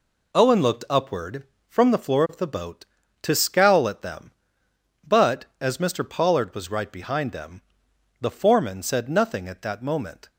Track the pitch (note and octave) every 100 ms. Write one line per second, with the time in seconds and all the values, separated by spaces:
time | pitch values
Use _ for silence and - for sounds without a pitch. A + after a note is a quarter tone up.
0 | _ _ _ E3 B3 A3+ B2+ A2+ - C#3
1 | - F#2 E2+ C3+ - _ _ - B3 A#3
2 | - C3+ D#3+ - E3+ F#2+ E2+ E2+ - _
3 | _ _ - D3+ - - G3+ F#3 A2+ G2
4 | F2+ D#2 - _ _ _ _ _ _ _
5 | - - C#3 B2+ - _ C3 B2+ F3+ -
6 | - - F3 D#3+ G2+ G#2 F2+ G#2+ G#2 F2+
7 | F2 C#3+ C3+ E2 D2+ F#2 _ _ _ _
8 | _ _ A#2 - G3 A#3 A#2+ F#2 - B2+
9 | A#2+ E3+ A3+ G2+ F#2 F2+ A2 G#2 C3 D#3
10 | F#2+ - -